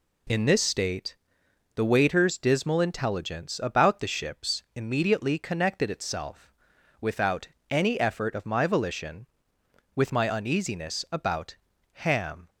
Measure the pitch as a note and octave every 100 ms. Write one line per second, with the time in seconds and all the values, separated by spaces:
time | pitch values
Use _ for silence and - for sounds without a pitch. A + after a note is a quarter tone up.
0 | _ _ - A2 A2+ G3+ - - F#2+ F2+
1 | - _ _ _ _ _ _ - A2+ A#2+
2 | C#3+ F3 F3+ - B2+ C3 D#3 D#3+ F3 -
3 | A#2+ F#2+ E2 E2 D2+ - B2 B2 E3+ G#3
4 | G2+ - D2+ - - - _ - A2+ B2+
5 | F3+ G#3 C3+ D#3 - E3+ F#3 - A#2+ -
6 | - F2+ D2 - _ _ _ _ _ _
7 | A2 - G2 F#2 - _ _ C#3+ G3+ B3
8 | A#2 - A2 G#2 G#2+ A2 D#3+ F#3+ F#2 -
9 | D2+ E2+ A#2+ _ _ _ _ _ _ -
10 | C3+ B2 A2+ A2 G#2+ F3+ F#3+ F#2 D#2+ -
11 | - - F#2+ D#2+ - - _ _ _ -
12 | E3+ C3 E2 D#2+ F2+ _